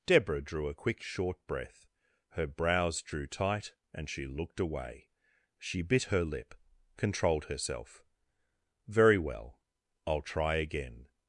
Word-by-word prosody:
Deborah 70 - +6
drew 75 0 -4
a 70 - -5
quick - - -2
short 90 -2 -4
breath, - - -7 0.4
her 80 - -2
brows 85 +2 +2
drew 75 -3 -6
tight 100 +7 -2 0.2
and 80 -1 -8
she 70 - -5
looked 80 +9 -7
away. 75 -9 -4 0.5
She 90 - -3
bit 130 +10 +4
her 85 - +2
lip, 80 - -7 0.4
controlled 85 -7 +1
herself: - - -5 0.8
"Very 110 -1 +9
well, 70 -5 -7 0.5
I'll 75 -2 0
try 80 0 0
again. 70 -4 -4
80 Hz, 135 wpm, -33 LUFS, 70-90 Hz, 0.8 s, Very